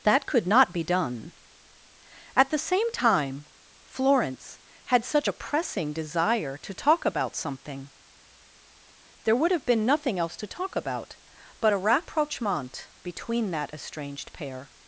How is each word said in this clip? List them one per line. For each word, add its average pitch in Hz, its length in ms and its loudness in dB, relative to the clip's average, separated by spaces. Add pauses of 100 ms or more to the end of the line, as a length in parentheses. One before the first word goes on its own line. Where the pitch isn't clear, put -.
That 220 220 4
could 180 220 2
not 214 260 6
be 170 100 -2
done. 160 500 -2 (1000)
At 269 140 6
the 302 80 0
same 415 340 0
time 147 560 0 (360)
Florence 262 760 0 (260)
had 240 200 2
such 285 240 0
a 208 60 0
pressing 185 600 -2
desire 160 640 0
to - 160 -12
talk 311 320 2
about 147 300 0
something. 139 540 -8 (1400)
There 220 100 4
would 311 160 2
have 339 140 0
been 226 200 2
nothing 240 340 0
else 170 180 -2
to 208 100 -8
talk - 280 -6
about - 420 -6 (440)
but 214 120 4
a 202 80 2
rapprochement 208 1120 -2 (120)
between 226 480 -4
that 151 220 -4
estranged 143 600 -10
pair. 135 380 -10 (180)